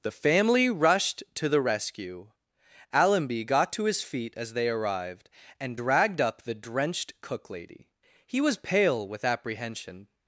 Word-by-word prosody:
The - - -4
family 220 +11 +4
rushed 185 -3 +3
to 155 - -1
the 150 0 +4
rescue. 105 -5 -4 0.6
Allenby 150 - +3
got 140 +8 +2
to 215 - -2
his 215 -2 +2
feet 115 -5 -7
as 115 0 -8
they 120 0 0
arrived, 100 -6 -4 0.3
and 125 -3 -7
dragged 135 - +2
up 110 - -1
the 115 -1 -6
drenched 135 +10 -4
cook - - -10
lady. - - -15 0.3
He 260 +1 -3
was 295 -6 +2
pale 180 - +1
with 105 +3 -10
apprehension. 110 -5 -5
120 Hz, 150 wpm, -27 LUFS, 110-180 Hz, 0.6 s, family